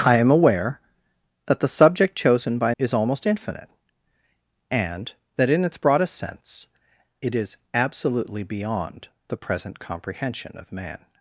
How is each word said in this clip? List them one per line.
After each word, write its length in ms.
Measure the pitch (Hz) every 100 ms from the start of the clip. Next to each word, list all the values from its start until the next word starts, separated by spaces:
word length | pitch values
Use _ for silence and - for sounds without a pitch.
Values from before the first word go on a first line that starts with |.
I 140 | 139 120
am 140 | 120
aware 500 | 156 160 92 104 - _ _ _ _ _ _
that 140 | - -
the 80 | 139
subject 500 | - 156 180 117 -
chosen 400 | 127 120 - 120
by 160 | 117 120
is 160 | 131
almost 320 | 117 113 135 214
infinite 420 | 214 - 85 87 _ _ _ _ _ _ _ _ _ _
and 420 | 123 87 87 120 - _ -
that 140 | 127
in 120 | 160
its 140 | 180 -
broadest 400 | 143 143 180 -
sense 520 | 80 - - - - _ _ _ _ _
it 140 | 127
is 240 | 117 104 - _
absolutely 680 | 120 135 - 143 123 - 104
beyond 640 | 98 104 104 110 78 - - _ _
the 80 | 113
present 420 | - 90 98 -
comprehension 760 | - 85 - - 135 117 -
of 180 | - 85
man. 320 | 92 87 78 _ _